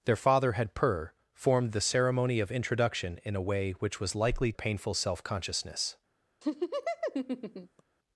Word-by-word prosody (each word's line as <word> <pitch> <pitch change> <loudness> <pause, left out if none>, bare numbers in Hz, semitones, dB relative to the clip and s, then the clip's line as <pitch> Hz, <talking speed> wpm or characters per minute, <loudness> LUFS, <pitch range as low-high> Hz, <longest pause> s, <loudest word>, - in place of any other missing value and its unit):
Their 120 - +5
father 135 +2 +5
had 115 -6 -2
per - - +1 0.2
formed 125 -4 +3
the 105 -1 -1
ceremony 125 0 +3
of 105 -1 -1
introduction 120 -7 0
in 105 -1 -4
a 95 - -1
way 95 0 -1
which 105 +3 -4
was 105 -1 -2
likely 115 +3 +2
painful 105 -1 -3
self - - 0
consciousness. - - -2
115 Hz, 130 wpm, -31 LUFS, 100-125 Hz, 0.2 s, Their